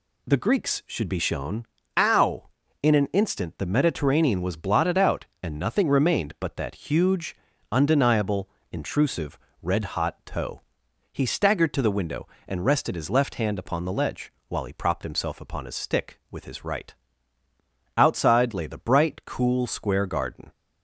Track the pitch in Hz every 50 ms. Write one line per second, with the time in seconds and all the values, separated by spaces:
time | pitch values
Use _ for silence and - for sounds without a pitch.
0 | _ _ _ _ _ - 139 123 - 202 277 233 - - - - _ _ - -
1 | 110 85 92 85 - - - 69 69 76 98 117 117 _ _ _ _ _ _ 170
2 | 196 220 226 196 139 95 78 - _ - _ _ _ _ _ _ - 151 151 147
3 | 143 - - 185 220 - - - 92 82 - - 98 87 95 123 151 170 - -
4 | 143 139 139 156 165 135 101 92 90 92 85 78 - 98 101 123 160 180 170 185
5 | 196 143 87 - - _ _ _ - 85 76 76 85 110 - 214 185 147 143 139
6 | 147 175 170 107 78 73 - _ - 87 _ - 76 62 - - - - 143 160
7 | 180 185 190 180 165 - - _ _ _ _ _ _ _ 104 127 143 139 160 147
8 | 131 120 117 107 104 101 104 98 92 _ _ _ _ _ - - 76 - - 147
9 | 151 135 - - 78 71 - _ _ _ _ _ - 87 92 107 107 - - 87
10 | 82 82 - _ _ - - 87 73 58 - - _ _ _ _ _ _ _ _
11 | _ _ _ - 131 120 - - - 196 214 175 165 151 - 143 120 110 98 101
12 | 90 78 69 57 - _ - _ _ - 95 90 90 123 147 143 - - 95 85
13 | 78 78 104 131 139 - - - 113 107 104 95 - - 85 85 87 90 95 123
14 | 143 113 - - - - _ _ _ _ 87 80 65 62 71 - - 87 85 -
15 | - 76 76 - - 78 - - - - - 78 65 62 - - - - - 117
16 | - - - _ _ _ - 78 - - 65 - - 80 76 65 - - - _
17 | _ _ _ _ _ _ _ _ _ _ _ _ _ _ _ _ _ _ _ 117
18 | 123 160 - - - 127 117 120 127 123 107 92 80 71 80 78 _ 113 127 143
19 | 160 160 - - _ - - - 123 123 123 127 123 120 - - - 107 98 98
20 | 101 90 82 73 65 64 - - - - _ _ _ _ _ _